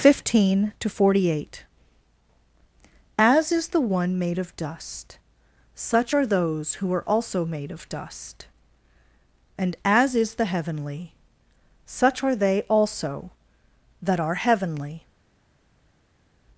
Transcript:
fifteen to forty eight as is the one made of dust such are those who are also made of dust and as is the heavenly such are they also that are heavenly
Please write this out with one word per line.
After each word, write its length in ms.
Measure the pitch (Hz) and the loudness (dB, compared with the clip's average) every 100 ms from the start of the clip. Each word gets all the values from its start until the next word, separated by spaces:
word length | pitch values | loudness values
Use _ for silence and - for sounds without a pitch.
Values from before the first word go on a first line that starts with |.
| 277 | 6
fifteen 640 | 285 - 226 190 196 208 - | 4 2 2 4 2 0 -4
to 100 | 208 | -8
forty 360 | - 196 196 | 2 4 4
eight 360 | 180 156 - - - _ _ _ _ _ _ _ _ _ _ _ _ _ _ - | 2 -2 -6 -18 -20 _ _ _ _ _ _ _ _ _ _ _ _ _ _ 2
as 320 | 220 294 311 | 4 4 2
is 160 | 339 320 | -2 0
the 140 | 339 | 0
one 360 | 240 185 175 185 | 2 0 0 -2
made 220 | 175 175 | -2 -4
of 160 | 180 | -6
dust 640 | - 156 160 - - - - _ _ _ _ _ | -8 -8 -8 -14 -16 -18 -20 _ _ _ _ _
such 400 | - - 226 247 | -14 0 0 2
are 120 | 285 | 0
those 500 | 254 196 165 156 151 | 2 2 0 -2 -6
who 180 | - 190 | -4 -2
are 100 | 180 | -2
also 420 | - 214 226 185 | 0 -2 0 -4
made 280 | 165 156 143 | -4 -6 -8
of 160 | 156 - | -12 -10
dust 580 | 147 - - - - - _ _ _ _ _ _ _ _ _ _ - | -10 -10 -16 -18 -20 -20 _ _ _ _ _ _ _ _ _ _ -4
and 180 | 185 - | -4 -2
as 320 | 202 214 262 | 2 2 4
is 200 | 247 220 | 0 -2
the 100 | - | -2
heavenly 720 | 214 175 160 156 147 143 175 _ _ _ _ _ _ _ | -2 -2 -4 -6 -8 -10 -12 _ _ _ _ _ _ _
such 380 | - - 254 262 | -18 2 2 2
are 140 | 269 233 | -2 2
they 260 | 196 190 - | 2 0 2
also 640 | 220 214 - 143 143 180 _ _ _ _ _ _ _ | 2 2 -2 -8 -8 -12 _ _ _ _ _ _ _
that 200 | 175 180 | -2 0
are 140 | 156 | -2
heavenly 680 | 175 240 220 180 151 143 160 _ _ _ _ _ _ _ _ _ _ _ _ _ _ _ | -2 2 2 0 -6 -8 -12 _ _ _ _ _ _ _ _ _ _ _ _ _ _ _